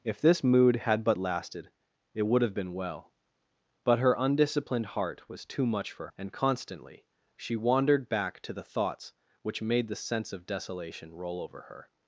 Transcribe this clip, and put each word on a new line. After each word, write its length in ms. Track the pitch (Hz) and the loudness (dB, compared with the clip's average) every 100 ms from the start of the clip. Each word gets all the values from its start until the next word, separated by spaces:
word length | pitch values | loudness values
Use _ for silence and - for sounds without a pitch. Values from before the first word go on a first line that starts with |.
If 160 | 117 104 | -4 4
this 240 | 156 175 | 4 6
mood 340 | 131 127 127 117 | 6 6 6 4
had 260 | - 110 | 2 2
but 140 | 113 92 | 2 2
lasted, 520 | 92 87 - 87 76 _ _ _ _ | 0 -2 -6 -12 -14 _ _ _ _
it 80 | 110 | -2
would 180 | 107 123 | 2 4
have 120 | 117 | 2
been 200 | 98 92 | -2 -6
well; 380 | 90 92 80 - _ _ _ _ _ _ _ | -6 -6 -8 -14 _ _ _ _ _ _ _
but 160 | - 120 | 2 4
her 160 | 127 113 | 4 4
undisciplined 720 | 135 143 147 147 - 120 107 | 2 2 2 0 -2 -2 -2
heart 420 | 110 90 71 - | -2 -2 -4 -14
was 160 | - | -14
too 200 | - - | -8 -2
much 260 | 123 107 - | 0 0 -4
for 160 | - 80 - | -10 -14 -10
and 160 | 98 | -12
constantly 720 | - 135 127 - 85 64 78 _ _ _ - | -2 0 0 -6 -14 -14 -20 _ _ _ -16
she 200 | - 113 | -6 -2
wandered 520 | 113 131 139 143 123 | 2 2 4 2 2
back 320 | 104 95 - | -2 -2 -8
to 100 | - | -12
the 100 | 95 | -10
thoughts 500 | - 120 98 - - _ _ _ | -6 -2 -2 -4 -16 _ _ _
which 180 | 107 107 | -6 -4
made 280 | 110 120 113 | 0 0 0
the 80 | 104 | -8
sense 360 | - 113 110 | -4 -4 -4
of 140 | 92 85 | -10 -6
desolation 640 | 95 - 92 82 - 80 | -6 -6 -8 -8 -12 -14
roll 300 | 82 90 90 | -10 -8 -6
over 200 | 80 - | -8 -12
her. 260 | - - - _ | -16 -18 -18 _